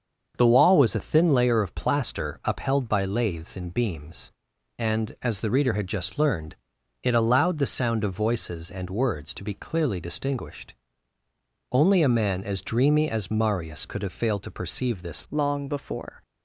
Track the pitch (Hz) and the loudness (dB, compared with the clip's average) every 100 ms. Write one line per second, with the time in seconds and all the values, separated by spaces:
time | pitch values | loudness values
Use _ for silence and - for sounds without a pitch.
0 | _ _ _ - 120 120 165 185 120 104 | _ _ _ 2 6 6 6 6 4 2
1 | - 151 175 131 123 117 98 - 127 143 | 2 2 4 4 4 2 0 -2 0 0
2 | - - 76 73 - - - 139 117 104 | -2 -4 -6 -4 -4 -2 0 -2 0 0
3 | 95 107 113 82 82 95 90 120 117 76 | 0 0 0 -2 -8 -8 -4 -2 -2 -4
4 | 76 - - _ _ _ _ - 113 110 | -8 -10 -12 _ _ _ _ -6 -2 0
5 | 110 - 123 107 110 123 131 104 95 98 | -2 -2 -2 0 0 2 2 0 -2 -4
6 | - - 151 87 80 - _ _ _ _ | -4 0 0 0 -6 -12 _ _ _ _
7 | 127 120 113 123 170 160 143 - 120 113 | 0 2 4 4 2 0 0 2 2 0
8 | 101 90 107 117 - 85 82 98 90 98 | -2 0 0 0 -2 -4 -6 -6 -4 0
9 | 127 78 71 - 104 101 - 165 143 92 | 0 -2 -6 -8 -8 -8 -4 -2 0 -2
10 | 98 - 135 131 78 - - - _ _ | -4 -4 -4 -4 -6 -12 -18 -20 _ _
11 | _ _ _ _ _ _ _ 127 170 196 | _ _ _ _ _ _ _ 2 4 4
12 | 143 117 104 92 95 95 - 113 139 151 | 4 2 2 -2 -2 -4 -2 2 4 4
13 | 151 110 - 110 110 98 80 78 - 101 | 2 -2 -2 0 2 0 -4 -4 -4 -2
14 | 95 - 113 104 104 - 90 - 127 98 | -4 -2 -2 -2 -6 -6 -4 -2 -2 -2
15 | 87 - - 151 143 143 139 143 - 120 | -6 -8 -4 -2 0 0 -4 -6 -6 -8
16 | - - _ _ | -8 -14 _ _